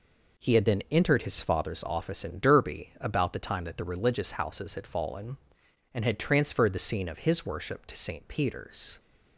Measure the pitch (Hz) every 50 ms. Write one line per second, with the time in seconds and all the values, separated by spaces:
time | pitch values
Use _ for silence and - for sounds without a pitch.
0 | _ _ _ _ _ _ _ _ - - 117 113 101 110 101 95 - _ 151 165
1 | 180 - 147 117 - - - - - - 87 80 80 80 80 - - - 82 82
2 | - - 95 - - 85 85 - - 135 147 139 - 80 71 - - - _ -
3 | - 113 101 101 90 87 - 98 - - 104 90 87 82 82 - 87 87 90 92
4 | 104 123 120 - 92 - - - 80 78 - - - - - - - - - 85
5 | 80 80 - 101 104 117 135 - _ _ _ _ _ _ _ _ _ _ _ 123
6 | 107 120 107 - - - 143 143 147 - - - 120 104 95 92 - - 117 101
7 | 92 85 82 - - 156 170 - - 101 78 80 - - - - _ - - -
8 | - - 85 73 - _ - - 147 113 - 64 - - - - - - - -
9 | _ _ _ _ _ _ _